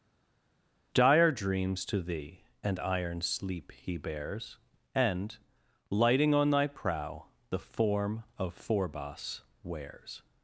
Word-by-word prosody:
Dire 150 Hz, +7 st, +8 dB
dreams 95 Hz, -5 st, -1 dB
to 100 Hz, -3 st, -1 dB
thee, 80 Hz, -4 st, -7 dB, 0.2 s
and 95 Hz, -3 st, -1 dB
iron 90 Hz, -2 st, -2 dB
sleep, 90 Hz, -2 st, -2 dB
he 90 Hz, -2 st, -6 dB
bears; 75 Hz, -1 st, -6 dB, 0.4 s
And, 110 Hz, -4 st, +1 dB, 0.5 s
lighting 125 Hz, +8 st, +5 dB
on 145 Hz, 0 st, +5 dB
thy 140 Hz, 0 st, +5 dB
prow, 80 Hz, -, -4 dB, 0.2 s
the -, -, -2 dB
form 105 Hz, 0 st, -1 dB
of 90 Hz, -3 st, -4 dB
Phorbas 75 Hz, -9 st, -3 dB, 0.2 s
wears. 75 Hz, -5 st, -9 dB
95 Hz, 110 wpm, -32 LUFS, 85-115 Hz, 0.5 s, Dire